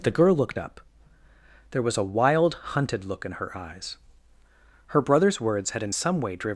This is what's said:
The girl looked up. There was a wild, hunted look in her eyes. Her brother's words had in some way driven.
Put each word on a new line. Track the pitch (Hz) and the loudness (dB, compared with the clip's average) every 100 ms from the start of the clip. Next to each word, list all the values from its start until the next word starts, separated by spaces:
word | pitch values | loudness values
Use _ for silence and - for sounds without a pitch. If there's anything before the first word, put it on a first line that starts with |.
The | 123 | 0
girl | 110 180 | 4 4
looked | 165 120 - | 6 0 -4
up. | 90 - - _ - _ - - - - _ | -10 -14 -20 _ -20 _ -20 -20 -20 -20 _
There | 135 | -2
was | 117 113 | 0 0
a | |
wild, | 98 104 131 160 170 | -2 2 4 4 2
hunted | - - 147 139 107 | 0 -4 -2 -2 -4
look | 95 95 | -6 -8
in | 92 | -8
her | 87 95 95 | -8 -10 -10
eyes. | 85 90 - - - - _ _ _ _ _ _ - | -14 -12 -14 -14 -20 -20 _ _ _ _ _ _ 0
Her | 151 | 0
brother's | 131 143 196 190 | 4 4 4 2
words | 110 104 95 | -2 -2 -2
had | 113 | -4
in | 107 | -4
some | 98 170 180 | -2 -2 -2
way | 113 | -4
driven. | 87 107 | -4 -6